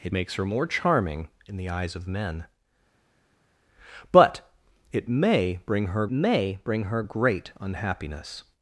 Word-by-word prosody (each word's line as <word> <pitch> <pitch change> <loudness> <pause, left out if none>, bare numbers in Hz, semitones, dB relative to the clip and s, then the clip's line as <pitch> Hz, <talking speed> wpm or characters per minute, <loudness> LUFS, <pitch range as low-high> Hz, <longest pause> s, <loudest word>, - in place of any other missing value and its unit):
It 90 +2 -5
makes 90 -2 -2
her 95 - -2
more 115 - -1
charming 90 - +1 0.2
in 100 - -12
the 90 -1 -7
eyes 90 +1 -5
of 90 0 -11
men; 95 -4 -6 1.7
but - - +8 0.4
it - - -3
may 120 - +2
bring 105 -2 -1
her 105 +4 -1
may 130 - +1
bring 110 -2 -2
her 115 +4 -2
great 115 +4 -1
unhappiness. 95 -6 -7
95 Hz, 140 wpm, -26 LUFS, 90-115 Hz, 1.7 s, but